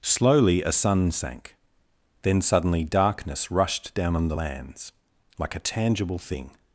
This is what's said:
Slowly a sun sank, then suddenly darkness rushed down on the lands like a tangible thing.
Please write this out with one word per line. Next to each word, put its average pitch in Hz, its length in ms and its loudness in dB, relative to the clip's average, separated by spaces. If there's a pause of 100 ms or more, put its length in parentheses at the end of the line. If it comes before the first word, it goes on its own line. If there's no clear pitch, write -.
Slowly 117 600 4
a 82 80 0
sun 95 400 2
sank, - 440 -10 (680)
then 95 180 2
suddenly 87 420 2
darkness 95 680 -2
rushed - 420 -2
down 87 220 0
on 82 140 0
the 78 80 -2
lands 69 600 -8 (460)
like - 180 -6
a - 40 -8
tangible 101 580 -2
thing. 65 340 -8 (240)